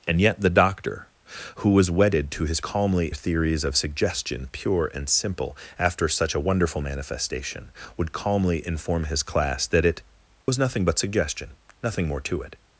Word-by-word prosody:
And 85 0 +3
yet 105 +1 +4
the 95 - +5
doctor, 95 +2 +2 0.5
who 105 - +2
was 95 -3 +6
wedded 90 -6 +3
to 80 - -3
his 80 -1 -1
calmly 95 -6 0
theories 80 -1 -1
of 70 - -1
Suggestion 70 -3 0
pure - - -1
and 70 0 -7
simple, 95 +5 +1 0.2
after 90 -1 +1
such - - +1
a - - 0
wonderful 90 -5 +1
manifestation, 70 -1 -5 0.3
would 85 -2 -3
calmly 95 -6 0
inform 85 0 -2
his 80 -1 0
class - - 0
that 85 0 +3
it 85 - +1 0.4
"was 130 -1 -1
nothing 125 -7 +1
but 85 -1 +2
Suggestion, 100 +3 -1 0.3
nothing 105 -7 -2
more 75 -3 -4
to 70 - -4
it." - - -15
85 Hz, 170 wpm, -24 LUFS, 80-95 Hz, 0.5 s, was